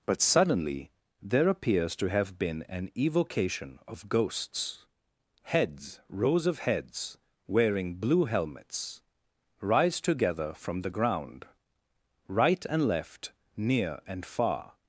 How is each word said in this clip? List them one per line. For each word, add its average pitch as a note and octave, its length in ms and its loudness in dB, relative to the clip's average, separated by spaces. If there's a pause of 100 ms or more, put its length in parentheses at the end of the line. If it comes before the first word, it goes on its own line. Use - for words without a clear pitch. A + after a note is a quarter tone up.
But F#2+ 160 0
suddenly E2 680 2 (300)
there B2+ 280 4
appears F#2 480 2
to G2 100 0
have G2 320 0
been D#2+ 240 -2
an F#2 340 -6
evocation B2+ 800 -2 (100)
of - 220 -14
ghosts; - 800 -2 (560)
heads, D2+ 560 -2 (100)
rows D3+ 380 0
of E3 120 -2
heads, - 600 -4 (260)
wearing G2 500 2
blue C3+ 300 2
helmets, E2+ 760 -4 (580)
rise B2+ 400 2
together F2 540 0
from F2+ 260 -6
the F#2 80 -4
ground, E2 580 -2 (840)
right C3 380 2
and D3+ 200 0
left, - 460 -4 (240)
near G#2+ 500 0
and F#2 180 -8
far. F#2 500 -2 (120)